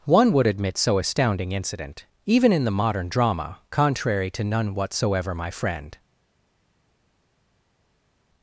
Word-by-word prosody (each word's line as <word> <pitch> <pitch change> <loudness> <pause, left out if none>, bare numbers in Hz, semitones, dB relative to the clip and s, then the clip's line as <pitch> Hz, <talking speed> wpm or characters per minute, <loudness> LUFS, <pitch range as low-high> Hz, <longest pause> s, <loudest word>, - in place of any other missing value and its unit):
One 195 +10 +6
would 130 -4 +4
admit 100 -2 -2
so 100 - +3
astounding 95 -2 0
incident, 90 -7 -7 0.2
even 245 +1 +5
in 160 -6 +1
the 115 - 0
modern 100 -3 -1
drama.' 95 -7 -1
'Contrary 120 -10 0
to 95 +4 -5
none 105 -1 -2
whatsoever, 95 -1 -2
my 85 0 -7
friend. 80 -4 -6
100 Hz, 120 wpm, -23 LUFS, 95-125 Hz, 0.2 s, One